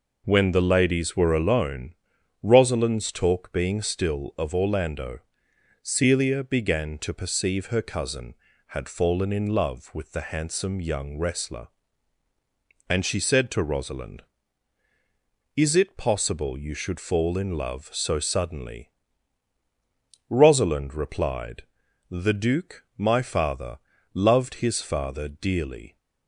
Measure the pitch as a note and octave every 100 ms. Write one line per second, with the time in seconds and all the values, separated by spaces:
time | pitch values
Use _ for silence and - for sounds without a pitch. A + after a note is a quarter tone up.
0 | _ _ - G2+ F#2+ F2+ F2+ F#2 F2+ E2+
1 | D#2+ - E2+ D#2+ E2 B2 D2 C2+ B1+ _
2 | _ _ _ _ G2+ B2 B2 A#2+ A#2 A2
3 | - - F2 F2+ - F2+ F2+ G#2 G#2 -
4 | E2 C#2+ C#2+ - D#2+ F2+ G2 G2+ E2+ C#2+
5 | B1+ A#1 _ _ _ _ _ _ - -
6 | B2 C3 C3+ C3+ C3+ C3 F#2+ D#2+ D#2 D#2
7 | - E2+ D#2 - F#2+ F#2+ - A#2 - E2+
8 | C2 C2+ A#1+ - _ _ _ D2+ C2 -
9 | F2 F2 F#2+ G2+ G#2 G#2+ D#2 B1+ - D#2
10 | - D#2+ - D#2+ E2 - G2 F#2+ E2 C#2+
11 | C#2+ D2 E2+ - - A#1 A#1 _ _ _
12 | _ _ _ _ _ _ _ _ _ F#2
13 | F#2+ G2+ - C3 B2+ - D2+ C#2 C2+ C2+
14 | A1+ G1+ _ _ _ _ _ _ _ _
15 | _ _ _ _ _ - D3+ E3+ G3 -
16 | A#2+ G2+ - E2 C#2+ C2 D2 D2 - E2+
17 | - F2 E2 F#2 G2 D#2+ B1+ C2 - -
18 | - D#2 - G2 E2+ D#2 A#1+ A1+ - _
19 | _ _ _ _ _ _ _ _ _ _
20 | _ _ _ A#2 D3+ C#3 F#2 D2 C#2 D2+
21 | D2 - D2+ B1+ A#1 A#1 - _ _ _
22 | _ F2+ F#2+ G2+ A2+ C#3+ - - _ -
23 | G#2 A#2+ B2+ F#2 D#2 C2 A#1+ A#1 _ _
24 | _ F2+ G#2 B2+ B2+ - A#2+ - - D2+
25 | C2+ C#2 D2 C#2+ F#2+ F2+ C#2+ A#1 A1 _
26 | _ _